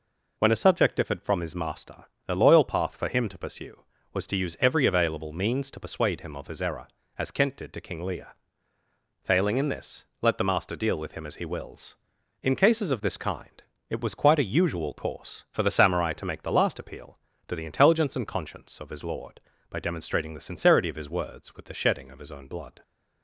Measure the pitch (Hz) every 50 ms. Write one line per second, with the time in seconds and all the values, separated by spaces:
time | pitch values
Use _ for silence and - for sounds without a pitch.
0 | _ _ _ _ _ _ _ _ - 110 113 - - - 175 - 151 127 - -
1 | 117 - 107 87 _ - 101 90 85 80 80 90 82 80 78 - - - - -
2 | - _ _ _ _ - 92 92 110 139 165 160 - - - 90 82 - - -
3 | - 82 - 127 120 98 - - - 76 - - 76 65 - - _ _ _ _
4 | _ _ _ 98 - - 101 92 92 85 - - 127 127 135 156 135 104 90 90
5 | 85 80 80 78 80 78 78 87 95 110 123 139 139 - - - - - - -
6 | 117 107 87 78 - 80 71 71 76 - 82 76 90 87 71 64 64 _ _ _
7 | _ _ _ - 82 - - - 139 139 - - - 71 - - - - 90 78
8 | 87 95 92 76 67 - - _ _ _ _ _ _ _ _ _ _ _ _ _
9 | _ _ _ _ _ - 95 92 101 104 107 131 143 147 90 67 - - - -
10 | - _ _ _ - 117 113 - 98 95 95 85 - - 87 76 110 110 92 78
11 | 78 76 - - 78 76 - - 87 78 87 82 - 64 62 - - - - _
12 | _ _ _ _ _ _ _ _ - 131 135 - 190 220 233 - 214 165 135 104
13 | 104 95 - - - 101 85 58 - - _ - _ _ _ _ _ _ 117 110
14 | 117 113 - - - 143 160 156 123 95 104 156 190 156 - - 78 73 - -
15 | - 82 - - - - - - - _ _ - 98 98 - - 107 95 92 87
16 | 85 82 80 - - 90 80 - - 82 92 139 190 190 - - - - - 67
17 | 62 67 - _ _ _ _ _ _ - 90 82 80 80 - - 139 156 165 156
18 | 156 139 - 135 110 - - 95 80 - - - - - - - 76 73 - 71
19 | - 85 80 67 64 - - - _ _ _ _ _ _ - 82 - 87 87 82
20 | - - - 87 78 78 80 76 - - 92 - - 180 165 123 92 85 73 80
21 | 76 71 82 87 76 - 64 67 - - _ - - - - - - 123 95 69
22 | 65 67 67 67 73 73 76 69 69 67 90 87 73 65 _ - - _ _ _
23 | _ _ _ _